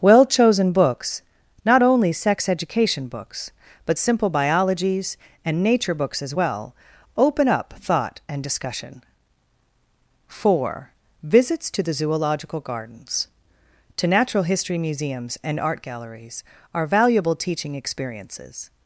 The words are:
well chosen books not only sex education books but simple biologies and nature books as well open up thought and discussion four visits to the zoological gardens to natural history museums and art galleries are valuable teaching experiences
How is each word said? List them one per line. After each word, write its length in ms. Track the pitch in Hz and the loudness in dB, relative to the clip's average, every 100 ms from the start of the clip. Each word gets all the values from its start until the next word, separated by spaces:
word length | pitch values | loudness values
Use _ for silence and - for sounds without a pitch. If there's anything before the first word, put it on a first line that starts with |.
well 220 | 190 233 | 10 8
chosen 460 | 262 - 233 196 185 | 8 6 4 6 2
books 500 | 180 151 120 - - _ _ _ - | 4 2 0 -8 -10 _ _ _ -4
not 200 | 214 254 | 2 6
only 280 | 247 254 185 | 6 4 2
sex 380 | 156 214 202 - | 2 0 0 0
education 580 | 175 165 226 180 - 127 | -2 -2 0 0 -2 -8
books 440 | 117 101 - - _ _ _ | -12 -12 -12 -14 _ _ _
but 140 | - 165 | -2 0
simple 320 | - 233 202 | 2 2 0
biologies 880 | 151 143 170 190 180 190 190 185 - - _ | 0 2 2 2 0 0 -2 -4 -12 -18 _
and 180 | 165 160 | -4 0
nature 320 | 202 240 - | 2 2 0
books 280 | 151 139 - | -2 -4 -4
as 120 | 139 | -6
well 440 | 156 165 104 110 _ _ - _ - | -2 -2 -2 -8 _ _ -20 _ 2
open 320 | 285 294 269 | 2 4 2
up 240 | 147 - - | 2 -2 -12
thought 400 | - 160 110 - - | -2 0 -2 -10 -10
and 140 | 143 | -8
discussion 600 | 143 - 131 - - 131 _ _ _ _ _ _ _ _ _ _ _ _ _ | -6 -6 -6 -10 -12 -18 _ _ _ _ _ _ _ _ _ _ _ _ _
four 640 | - 214 170 120 - 139 _ _ _ | -2 0 2 -2 -6 -16 _ _ _
visits 480 | 151 220 254 330 - | 4 4 4 -4 -4
to 120 | - | -4
the 120 | 165 | -4
zoological 640 | 139 156 156 151 151 - 160 | -2 -2 0 -2 -4 -6 -10
gardens 680 | 143 117 110 113 131 - - _ _ _ _ _ _ - | -8 -10 -10 -18 -10 -8 -8 _ _ _ _ _ _ -4
to 100 | 170 | 0
natural 360 | 196 247 208 | 2 2 -2
history 340 | 170 185 - 170 | 0 -2 -2 -4
museums 640 | 165 143 147 127 120 - | -4 -4 -6 -6 -10 -10
and 160 | 156 147 | -6 -4
art 220 | 156 127 | -4 -6
galleries 600 | - 120 117 113 117 - _ - _ | -10 -12 -14 -16 -16 -16 _ -20 _
are 100 | 170 | -6
valuable 500 | 156 202 247 226 165 | 0 2 4 4 0
teaching 400 | 160 - 165 147 | -2 -4 -6 -6
experiences 960 | 139 - - 131 107 90 - 65 - - _ | -8 -8 -8 -8 -10 -14 -14 -14 -16 -18 _